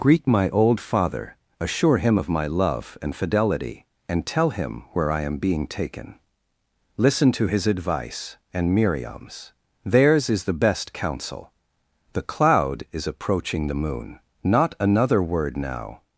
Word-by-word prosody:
Greet 150 +3 +5
my 100 -8 +3
old 110 +2 +4
father, - - -2 0.2
assure - - +2
him 115 -3 +3
of 100 - 0
my 80 -3 -1
love 80 -5 -2
and - - -5
fidelity, 105 -1 -1 0.2
and 85 -1 -2
tell 160 0 +1
him 100 -7 -7
where 75 - 0
I 75 0 -1
am 75 0 -4
being 85 -4 -1
taken. - - -8 0.8
Listen 135 +2 +5
to 110 -4 0
his 105 0 -1
advice 90 -5 -3 0.2
and 90 0 0
Miriam's; 95 - -2 0.3
theirs 140 +2 +5
is 100 -4 0
the 95 - -1
best 80 - 0
counsel. - - -7 0.6
The - - -3
cloud 70 0 +2
is - - -5
approaching 75 -2 -3
the 70 - -4
moon, 75 +2 -6 0.2
not - - +3
another 100 +2 +3
word 80 -5 -2
now!" 65 -3 -7
95 Hz, 150 wpm, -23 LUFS, 75-110 Hz, 0.8 s, Greet